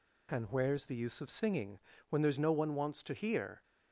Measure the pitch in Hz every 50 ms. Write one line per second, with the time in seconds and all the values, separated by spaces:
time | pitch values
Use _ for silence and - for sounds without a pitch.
0 | _ _ _ _ _ - 147 123 113 98 123 131 127 135 143 139 - - 131 117
1 | 117 117 - - 151 127 - - 226 220 196 147 101 101 101 - _ - - -
2 | - _ - 147 151 151 139 131 151 160 160 147 156 151 147 143 143 151 143 -
3 | - - 139 - - 220 233 139 101 101 98 - _ _ _ _ _ _